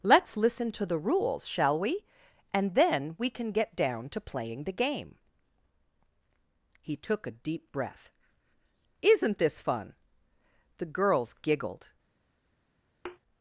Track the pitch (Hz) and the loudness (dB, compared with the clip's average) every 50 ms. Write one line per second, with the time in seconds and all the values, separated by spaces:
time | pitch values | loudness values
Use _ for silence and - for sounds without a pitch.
0 | - 196 262 359 - - - 220 214 233 - - 240 233 - - 208 170 175 156 | 8 8 6 6 6 0 -2 0 0 0 2 0 -4 -6 -2 -4 -2 -2 -2 -2
1 | 151 214 330 392 147 107 82 73 - - - - 151 139 147 160 185 240 339 415 | 0 0 0 0 0 0 -2 -4 -6 -6 0 2 4 4 4 2 0 -2 -2 -4
2 | _ _ _ _ - - _ _ _ _ - 196 196 196 175 233 330 359 277 139 | _ _ _ _ -20 -20 _ _ _ _ -2 -2 -2 2 4 4 4 4 4 -2
3 | 139 156 165 - 233 254 _ - 233 220 185 214 214 - - - 156 131 123 113 | -2 -6 -6 -4 -6 -6 _ -4 -8 -2 0 -2 -2 -2 0 0 0 0 0 -4
4 | 120 135 - 214 _ - - 131 113 113 113 131 147 - 180 185 240 277 294 185 | -8 -8 -8 -8 _ -6 -8 -6 -6 -6 -8 -6 -8 -8 -4 -2 -2 -2 -2 -6
5 | 101 73 - _ _ _ _ _ _ _ _ _ _ _ _ _ _ _ _ _ | -10 -14 -20 _ _ _ _ _ _ _ _ _ _ _ _ _ _ _ _ _
6 | _ _ _ _ _ _ _ _ _ _ _ _ _ _ _ _ _ - 147 143 | _ _ _ _ _ _ _ _ _ _ _ _ _ _ _ _ _ -8 -8 -8
7 | - - 214 208 - 123 113 117 _ 156 160 160 _ _ - 139 123 98 - - | -4 -4 -4 -4 -4 -12 -12 -6 _ -6 -6 -6 _ _ -6 -6 -6 -6 -8 -16
8 | - - _ _ _ _ _ _ _ _ _ _ _ _ _ _ _ _ _ _ | -20 -20 _ _ _ _ _ _ _ _ _ _ _ _ _ _ _ _ _ _
9 | - 392 440 370 285 233 202 - 175 151 - - - 156 131 113 95 98 - _ | 6 6 6 6 4 0 2 2 2 0 0 0 -2 -2 -2 -2 -6 -12 -18 _
10 | _ _ _ _ _ _ _ _ _ _ _ _ _ _ _ - 180 160 143 185 | _ _ _ _ _ _ _ _ _ _ _ _ _ _ _ -10 -10 -8 -2 0
11 | 196 202 175 135 120 - - _ - 156 151 139 127 92 92 - - - _ _ | 2 4 4 2 0 -4 -10 _ 0 0 0 0 -2 -8 -8 -10 -18 -20 _ _
12 | _ _ _ _ _ _ _ _ _ _ _ _ _ _ _ _ _ _ _ _ | _ _ _ _ _ _ _ _ _ _ _ _ _ _ _ _ _ _ _ _
13 | _ - 359 _ _ _ _ _ | _ -18 -18 _ _ _ _ _